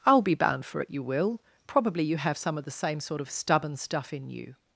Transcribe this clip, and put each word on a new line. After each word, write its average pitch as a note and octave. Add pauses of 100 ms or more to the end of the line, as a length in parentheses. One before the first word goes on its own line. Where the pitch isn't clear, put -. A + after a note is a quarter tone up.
"I'll C4+
be F#3+
bound C3+
for D3+
it -
you C#3
will; D#3+ (260)
probably G3+
you D#3
have D3
some D3+
of C#3
the C#3
same D3+
sort D3+
of C3+
stubborn D3+
stuff -
in C3+
you." B2 (180)